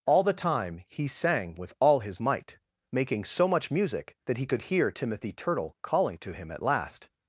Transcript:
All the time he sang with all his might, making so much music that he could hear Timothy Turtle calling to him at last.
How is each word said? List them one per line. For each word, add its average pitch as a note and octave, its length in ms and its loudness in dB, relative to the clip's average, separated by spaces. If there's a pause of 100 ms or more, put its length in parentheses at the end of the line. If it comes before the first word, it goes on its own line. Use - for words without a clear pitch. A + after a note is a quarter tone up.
All E3 180 6
the G3 100 4
time G#2+ 540 -2
he D3 200 -4
sang A#2+ 480 0
with F#2 240 -10
all C#3 200 8
his G#2 200 -8
might, A#2+ 380 -2 (340)
making B2+ 340 0
so - 220 2
much F3+ 220 0
music C#3 460 -2 (100)
that A#2+ 120 0
he C3 80 -2
could C3 180 0
hear D#3 280 2
Timothy A2 420 -4
Turtle A#2 500 -4
calling D#3 380 0
to F#2+ 140 -10
him E2 180 -10
at D#2 100 -8
last. A2+ 480 -4 (200)